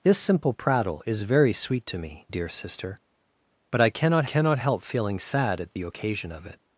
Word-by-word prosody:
This 195 +1 +6
simple 170 -10 +3
prattle 120 -3 -1
is 110 -2 -1
very 130 +3 +4
sweet 125 0 -1
to 95 - -5
me, 80 -1 -13
dear 85 -2 -6
sister, 95 +3 -6 0.7
but 125 - 0
I 115 - +8
cannot 160 +6 +2
cannot 150 0 +2
help 135 +2 -1
feeling 105 -6 -3
sad 135 +3 +1
at 90 +1 -9
the 95 - -7
occasion 95 0 -6
of 80 - -14
it. - - -17
115 Hz, 195 wpm, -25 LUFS, 95-140 Hz, 0.7 s, I